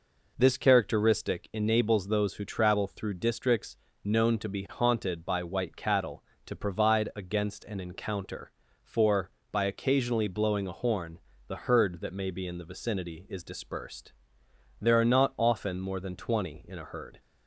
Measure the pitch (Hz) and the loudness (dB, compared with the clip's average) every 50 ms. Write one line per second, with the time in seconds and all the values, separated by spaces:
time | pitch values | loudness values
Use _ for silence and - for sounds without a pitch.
0 | _ _ _ _ _ _ _ - 120 131 - - - 139 131 123 107 - 117 107 | _ _ _ _ _ _ _ 4 4 4 4 4 6 6 6 6 6 4 0 4
1 | 104 113 107 - - 101 92 90 - - - 110 107 107 113 120 117 104 113 104 | 4 4 4 2 0 -4 -4 -4 -6 -8 -4 -2 0 2 2 2 4 4 2 2
2 | 92 98 107 104 104 98 - - 104 - - - 110 107 107 104 101 98 _ - | 2 0 0 2 2 0 -2 -6 -8 -6 0 2 2 4 4 2 0 -4 _ -6
3 | - 107 98 85 107 117 113 - - 127 120 107 - - - _ _ _ _ _ | -6 -6 -4 0 -2 -2 -2 0 2 2 2 2 0 -12 -18 _ _ _ _ _
4 | _ 104 107 113 113 117 117 110 - 104 98 98 98 - - - 123 120 120 113 | _ 0 2 2 4 2 2 0 -2 -4 -4 -4 -6 -8 -4 0 2 2 2 0
5 | - 95 87 82 82 - 90 90 90 87 92 95 92 85 - - - 107 104 98 | -2 -4 -4 -4 -4 -4 -4 -2 -2 -2 -2 -2 -4 -4 -8 -6 -2 0 0 0
6 | 92 78 71 - _ _ _ _ _ - 104 - - 104 92 95 107 110 110 110 | -2 -4 -10 -12 _ _ _ _ _ -12 -10 -6 -4 -4 0 2 2 4 4 2
7 | 107 101 - 104 98 87 - 104 104 104 - - - - 107 95 92 90 90 - | 0 -2 -6 -10 -8 -4 -2 -2 -2 -2 -4 -8 -12 -8 -8 -8 -6 -8 -10 -8
8 | - - 107 101 95 - 92 73 - - _ _ _ _ _ _ _ _ - 117 | -6 -4 -4 -4 -6 -8 -10 -12 -12 -16 _ _ _ _ _ _ _ _ 2 4
9 | 107 107 101 98 92 - _ _ _ _ - 104 98 101 98 - - 131 139 139 | 4 4 4 2 0 -4 _ _ _ _ -2 0 0 0 -2 -2 0 2 2 2
10 | 120 120 120 113 107 101 90 104 107 107 104 101 98 92 90 - - 120 110 95 | 2 0 0 0 0 0 0 0 0 2 2 0 -2 -4 -6 -2 -2 0 0 0
11 | 85 82 82 - _ - - - - - 95 - - - 123 120 107 95 87 82 | -2 -6 -12 -16 _ -20 -20 -20 -10 -10 -10 -8 0 2 4 4 4 2 0 -4
12 | 101 90 85 98 95 95 87 92 92 90 87 87 85 85 92 - - 117 107 95 | -6 -6 -4 -2 -4 -4 -2 -4 -4 -4 -6 -8 -8 -10 -12 -6 -4 -2 -2 -2
13 | 90 87 80 80 - - 101 92 - - - - - _ 90 76 62 - - - | -4 -6 -8 -10 -10 -10 -10 -10 -8 -10 -12 -12 -10 _ -8 -8 -8 -10 -14 -16
14 | _ - _ _ _ _ _ _ _ _ _ _ _ _ - - 104 117 117 117 | _ -20 _ _ _ _ _ _ _ _ _ _ _ _ -16 -2 2 4 4 4
15 | 117 120 123 131 135 135 - - 113 117 117 - - 98 90 92 95 95 95 95 | 4 4 4 4 4 2 2 0 2 2 2 0 -2 -4 -4 -4 -4 -4 -4 -4
16 | 90 92 90 - - - 117 110 95 80 73 76 - - 92 87 78 - - 82 | -4 -6 -8 -8 -4 -2 0 0 0 -4 -8 -12 -14 -12 -12 -10 -10 -10 -10 -10
17 | 73 62 - - _ _ _ _ _ | -12 -12 -16 -20 _ _ _ _ _